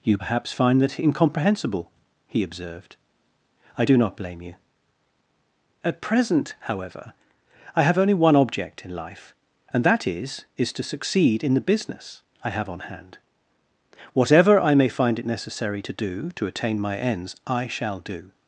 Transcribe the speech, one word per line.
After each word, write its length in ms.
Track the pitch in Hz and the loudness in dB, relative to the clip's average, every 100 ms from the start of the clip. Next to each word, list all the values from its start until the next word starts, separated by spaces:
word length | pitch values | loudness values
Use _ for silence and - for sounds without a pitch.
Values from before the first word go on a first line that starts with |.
"You 140 | - | 0
perhaps 380 | 101 - 120 - | 0 0 -4 -4
find 280 | - 123 131 | 0 2 4
that 180 | 131 - | 2 2
incomprehensible," 920 | 156 139 160 147 165 208 131 95 82 _ _ _ _ | -2 2 0 2 0 0 -2 -6 -8 _ _ _ _
he 160 | 113 | -4
observed. 500 | 92 87 87 85 _ - _ _ _ _ _ _ _ - | -4 -6 -12 -12 _ -20 _ _ _ _ _ _ _ -2
"I 80 | |
do 140 | 120 127 | 4 4
not 200 | 107 - | 4 -2
blame 260 | 90 87 | -12 -10
you. 120 | 87 87 _ _ _ _ _ _ _ _ _ _ _ _ | -16 -18 _ _ _ _ _ _ _ _ _ _ _ _
At 200 | 175 - | -6 -6
present, 520 | - 226 233 160 - - | -2 0 2 0 0 -10
however, 540 | - 101 92 - 113 _ _ _ _ _ - | -6 -6 -6 -14 -18 _ _ _ _ _ -4
I 80 | - | 2
have 140 | 151 175 | 4 4
only 180 | 196 | 2
one 220 | 190 160 143 | 4 6 6
object 480 | 131 - 85 - | 4 0 -8 -10
in 100 | 90 | -12
life, 400 | 87 82 98 - _ _ _ _ | -10 -10 -14 -20 _ _ _ _
and 120 | 127 | 0
that 220 | 127 226 - | 2 2 -2
is 380 | 85 135 - - - | -6 -8 -12 -16 -6
is 160 | 123 | -4
to 100 | - | -4
succeed 600 | - 143 - 190 151 107 | -8 -8 -2 2 4 2
in 120 | 147 | 2
the 60 | 131 | 2
business 600 | 156 214 - - - - _ _ | 2 -2 -2 -14 -16 -20 _ _
I 80 | 117 | -6
have 180 | 101 98 | -6 -6
on 120 | 90 | -10
hand. 380 | - 87 92 - _ _ _ _ _ _ _ - - | -12 -16 -16 -20 _ _ _ _ _ _ _ -20 -4
Whatever 460 | 131 123 151 185 208 | 0 6 6 8 4
I 160 | 160 | 6
may 140 | 143 131 | 4 4
find 300 | - 123 117 | 2 0 0
it 80 | 117 | -4
necessary 560 | 113 - - 110 101 | -6 -8 -6 -6 -6
to 120 | 98 | -8
do 400 | 101 101 92 160 | -8 -6 -6 -10
to 140 | - 95 | -6 -6
attain 340 | - 117 107 | -4 -4 -2
my 180 | 101 101 | -4 -4
ends, 380 | 127 95 90 - - | -4 -4 -8 -14 -6
I 220 | 123 120 | -6 -4
shall 320 | - 110 95 | -6 -8 -8
do." 320 | 85 90 92 _ | -10 -12 -12 _